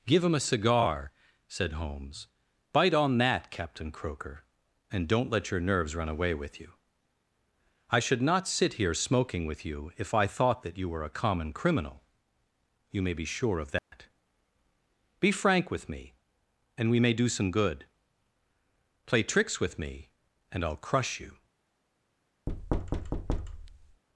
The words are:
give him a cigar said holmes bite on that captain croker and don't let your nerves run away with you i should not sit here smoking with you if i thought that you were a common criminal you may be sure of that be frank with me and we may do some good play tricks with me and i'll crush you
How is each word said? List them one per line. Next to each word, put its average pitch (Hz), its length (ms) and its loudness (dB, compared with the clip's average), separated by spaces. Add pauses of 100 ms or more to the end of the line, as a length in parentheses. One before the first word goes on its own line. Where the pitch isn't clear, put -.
give 165 180 4
him 170 120 4
a 143 40 2
cigar 98 720 2 (360)
said 85 260 -2
holmes 71 540 -8 (460)
bite 170 200 6
on 143 260 4
that 120 320 2
captain 80 400 -8
croker 73 540 -10 (440)
and 90 180 -2
don't 113 220 2
let 107 220 0
your 95 80 0
nerves 85 360 0
run 80 140 -2
away 82 240 0
with 71 260 -8
you - 140 -18 (1160)
i 120 100 4
should 120 220 2
not 180 260 2
sit - 260 0
here 90 200 0
smoking 123 520 0
with 78 200 -8
you 76 320 -8
if - 160 -6
i 104 140 4
thought 123 360 2
that 87 140 -8
you 92 100 -4
were 82 160 -4
a 76 60 -6
common 85 440 -2
criminal 107 500 -2 (880)
you 101 120 -2
may 92 120 0
be 80 120 -6
sure 98 340 -2
of 76 120 -6
that - 360 -6 (1120)
be 196 120 6
frank 185 380 4
with - 180 -4
me 67 260 -10 (640)
and 113 120 2
we 120 100 6
may 120 140 6
do 117 160 2
some 98 220 0
good 87 340 0 (1200)
play 117 180 4
tricks - 360 0
with - 180 -2
me 71 320 -8 (420)
and 90 120 -2
i'll 78 140 -2
crush - 420 -2
you 101 220 -16 (2750)